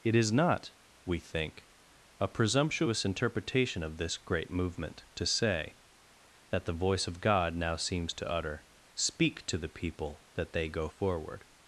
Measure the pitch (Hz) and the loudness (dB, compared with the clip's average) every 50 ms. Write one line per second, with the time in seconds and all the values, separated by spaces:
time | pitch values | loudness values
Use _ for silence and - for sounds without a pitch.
0 | - 117 110 117 113 107 107 131 170 175 110 - - - - - - - - - | 2 6 6 6 6 6 4 4 6 4 2 0 -2 -12 -18 -20 -20 -20 -20 -10
1 | - 90 87 82 - - - 82 78 76 - - - - - - - - - - | -2 -2 -2 -2 -2 -4 -2 -2 -2 -2 -6 -14 -20 -20 -20 -20 -20 -20 -20 -20
2 | - - - - 101 98 - - 117 107 117 139 147 156 - - - 117 110 - | -20 -20 -2 -2 -2 -2 2 2 2 4 4 2 2 2 0 0 0 0 0 0
3 | - 98 95 - 123 117 - 110 - - - 131 127 120 - 90 80 78 78 80 | 0 0 0 0 -2 0 0 -2 -6 0 2 2 2 2 -2 -4 -4 -4 -4 -4
4 | 82 82 - - - - 92 82 - - 87 90 90 90 87 - 80 - - - | -4 -4 -4 -8 -2 -2 -2 -2 -2 -2 -2 0 0 0 -2 -6 -8 -8 -10 -14
5 | - - - - 90 85 - - 117 110 92 80 76 - - - - - - - | -20 -18 -8 -4 -2 0 0 2 2 2 0 0 -2 -6 -12 -20 -20 -20 -20 -20
6 | - - - - - - - - - - - 92 - - 85 82 92 95 98 92 | -20 -20 -20 -20 -20 -20 -20 -20 -6 -2 -2 -2 0 -2 -2 2 2 2 2 2
7 | - - 85 87 - 110 104 95 85 85 82 85 85 82 82 80 - - 95 87 | 0 -4 -6 0 2 4 4 4 2 2 0 0 0 -2 -2 -2 -2 -2 -2 -2
8 | 85 82 - - - - 78 85 80 78 76 76 - - - - - - - - | -2 -4 -4 -6 -4 -2 -2 -2 -2 -4 -6 -8 -12 -20 -20 -20 -20 -14 -4 -2
9 | - - - - 165 147 - - - - - 85 82 80 - - - 82 - - | -2 -2 2 2 2 2 2 -4 -6 -4 -4 -2 -4 -6 -6 -4 -6 -4 -4 -4
10 | 78 76 78 - - - - - 82 - - 85 80 80 78 82 80 78 - - | -6 -6 -8 -12 -18 -8 -4 -4 -4 -2 -2 -2 -2 0 -2 -4 -4 -4 -4 -2
11 | 101 95 90 82 78 - - - - - - - - | 0 0 0 -2 -4 -8 -12 -12 -14 -20 -20 -20 -20